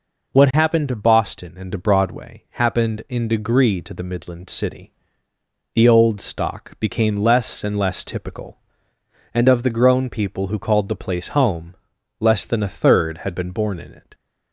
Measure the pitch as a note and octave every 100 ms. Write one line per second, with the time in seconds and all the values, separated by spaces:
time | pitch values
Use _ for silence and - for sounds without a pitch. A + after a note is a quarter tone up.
0 | _ _ _ C3+ C#3 D3+ D#3+ D#3+ C#3+ A#2
1 | A#2 A2+ A2 - F2 E2+ F#2+ F#2 G#2+ G2
2 | F#2+ F#2+ - - _ - A#2+ A#2+ A2+ G#2+
3 | - B2 A2+ A2 G#2+ B2 B2 F#2 - F2+
4 | F2+ F2+ - E2+ F2+ - G2 F2+ F#2 _
5 | _ _ _ _ _ _ _ - A#2 A#2
6 | A#2 G#2 - - E2+ - - - A2 -
7 | G#2+ G2+ A2 B2 A#2 - G#2+ G#2 F#2+ -
8 | - G#2 - - - - _ _ _ _
9 | _ _ _ A#2+ B2 B2 A#2+ A2+ B2+ B2+
10 | C3 - G2+ - F#2+ G#2 - G#2+ G2 G#2
11 | - F2+ - D3 B2 E2 E2+ - _ _
12 | _ _ A2 G#2+ - A2 G2+ - D3 G#2
13 | D#2+ - G2 F2+ F2+ F#2 G#2+ F2+ D#2 -
14 | _ _ _ _ _